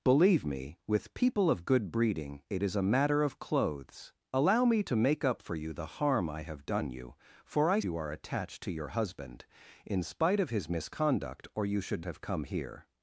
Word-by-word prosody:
Believe 155 Hz, +6 st, +7 dB
me, 70 Hz, +2 st, -6 dB
with 105 Hz, 0 st, 0 dB
people 210 Hz, -9 st, +3 dB
of 85 Hz, -, -1 dB
good 115 Hz, -5 st, +2 dB
breeding 80 Hz, -12 st, -1 dB
it 95 Hz, -1 st, -2 dB
is 100 Hz, 0 st, 0 dB
a 100 Hz, -, +2 dB
matter 140 Hz, +9 st, +4 dB
of 145 Hz, -3 st, 0 dB
clothes. 70 Hz, -4 st, -3 dB, 0.2 s
Allow 195 Hz, -, +5 dB
me 230 Hz, -3 st, +5 dB
to 135 Hz, -, -2 dB
make 140 Hz, +7 st, +3 dB
up 130 Hz, -3 st, +1 dB
for -, -, -6 dB
you 80 Hz, 0 st, -5 dB
the 80 Hz, -, -9 dB
harm 135 Hz, -, +3 dB
I 75 Hz, 0 st, -6 dB
have 75 Hz, -2 st, -10 dB
done -, -, -1 dB
you, 60 Hz, -1 st, -10 dB, 0.3 s
for 150 Hz, +2 st, +2 dB
I 195 Hz, +3 st, +4 dB
you -, -, -2 dB
are 80 Hz, -2 st, -4 dB
attached 75 Hz, -, -6 dB
to -, -, -4 dB
your 80 Hz, -2 st, -5 dB
husband, 85 Hz, -, -5 dB, 0.4 s
in 95 Hz, -2 st, -1 dB
spite 175 Hz, -, +1 dB
of 185 Hz, -, +1 dB
his 105 Hz, -, -3 dB
misconduct 130 Hz, -, -1 dB
or 105 Hz, -1 st, -1 dB
you 100 Hz, 0 st, 0 dB
should 85 Hz, -2 st, -4 dB
have 85 Hz, -, -7 dB
come -, -, -3 dB
here. -, -, -6 dB
100 Hz, 205 wpm, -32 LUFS, -, 0.4 s, Believe